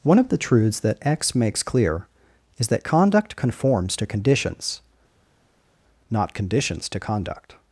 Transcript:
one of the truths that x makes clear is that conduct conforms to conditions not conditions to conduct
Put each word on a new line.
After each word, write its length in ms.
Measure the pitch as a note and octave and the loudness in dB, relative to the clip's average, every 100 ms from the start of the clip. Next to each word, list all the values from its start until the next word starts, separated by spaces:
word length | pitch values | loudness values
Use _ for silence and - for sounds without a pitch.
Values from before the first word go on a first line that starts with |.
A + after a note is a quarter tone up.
one 160 | C#3+ G3+ | 6 4
of 120 | C4 | 4
the 80 | D3 | -2
truths 420 | - A#2+ A2 - | 2 4 4 0
that 180 | A2 - | -2 -2
x 340 | C#3+ D#3 - C3 | -2 -2 -2 0
makes 260 | A2 - | 0 -2
clear 460 | - C3 F#2 D#2+ - _ _ _ _ - | -2 0 0 -2 -8 _ _ _ _ -8
is 100 | A#2 | -2
that 160 | A2+ | -2
conduct 520 | - D#3+ G3 G#3 G#3 - | 2 2 4 2 0 -4
conforms 600 | B2+ - C3+ A2+ F2+ - | -4 0 0 0 -2 -4
to 100 | G#2+ | -4
conditions 760 | G#2+ A2+ C3+ - - - - _ _ _ _ _ _ _ _ _ _ _ _ _ | 0 2 0 -2 -8 -10 -12 _ _ _ _ _ _ _ _ _ _ _ _ _
not 240 | G#2+ G2+ | -2 -2
conditions 540 | - F#2+ A2 - E2 - | -4 -2 -2 -2 -6 -8
to 100 | - | -10
conduct 560 | - G#2+ F2 - _ - _ | -6 -4 -6 -10 _ -20 _